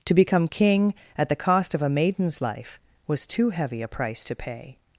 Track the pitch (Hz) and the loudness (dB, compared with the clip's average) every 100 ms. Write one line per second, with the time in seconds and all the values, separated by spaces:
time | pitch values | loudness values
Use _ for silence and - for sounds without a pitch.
0 | - 175 185 180 165 - 208 196 208 - | 4 4 6 4 0 2 4 4 2 -2
1 | - - 151 147 - 185 180 156 143 143 | -12 -4 -2 0 2 0 0 -2 0 2
2 | 170 190 175 - 120 104 - - _ _ | 0 0 -2 -2 -4 -6 -14 -20 _ _
3 | - 147 - - 233 170 139 117 113 - | -4 -4 -2 0 0 0 -4 -4 -8 -4
4 | 120 113 - 120 - 117 127 127 _ | -4 -4 -6 -6 -8 -12 -16 -20 _